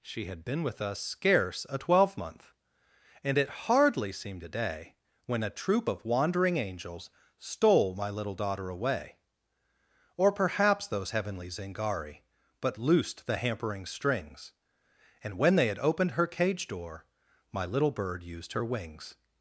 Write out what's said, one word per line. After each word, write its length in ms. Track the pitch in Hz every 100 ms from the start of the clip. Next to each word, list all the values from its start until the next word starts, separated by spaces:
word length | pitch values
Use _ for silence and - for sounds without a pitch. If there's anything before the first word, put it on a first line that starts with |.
She 240 | - -
had 180 | 95 87
been 200 | 82 151
with 180 | 147 -
us 180 | 104 98
scarce 640 | - - 190 175 92 - -
a 80 | 135
twelvemonth, 760 | - 180 196 - 82 - - _ _ _ _ _ _ -
And 140 | 139 139
it 300 | 135 - -
hardly 440 | 247 285 - 101
seemed 300 | 95 101 92
a 80 | 85
day, 460 | 110 107 78 82 _ _ _ -
When 160 | 120
a 80 | 107
troop 380 | - - 220 233
of 180 | 98
wandering 500 | 113 120 156 175 180
angels 540 | 170 101 90 90 85 - _ _ _
Stole 580 | - - 220 180 95
my 140 | 92 101
little 260 | 101 101
daughter 340 | 95 101 95 92
away; 480 | 90 123 110 - - _ _ _ _ _ _ _ _ _
Or 160 | - 196
perhaps 560 | 202 185 - 208 202 -
those 240 | 104 95
heavenly 380 | 113 104 92 87
Zingari 760 | 90 98 92 107 92 76 76 _ _ _ _
But 180 | 131 -
loosed 480 | 123 170 - - -
the 120 | 104
hampering 480 | 120 110 113 98 92
strings, 680 | - 139 117 76 69 - _ _ _ _ _ _ _
And 120 | 110 92
when 200 | 147 185
they 100 | 117
had 140 | 98
opened 320 | 139 170 180
her 160 | 120 170
cage 400 | - 180 185 -
door 380 | 95 85 80 _ _ _ _ _
My 140 | 98
little 260 | 87 123 147
bird 320 | 110 95 87
used 300 | 87 85 -
her 120 | -
wings. 520 | 117 120 82 76 - - _ _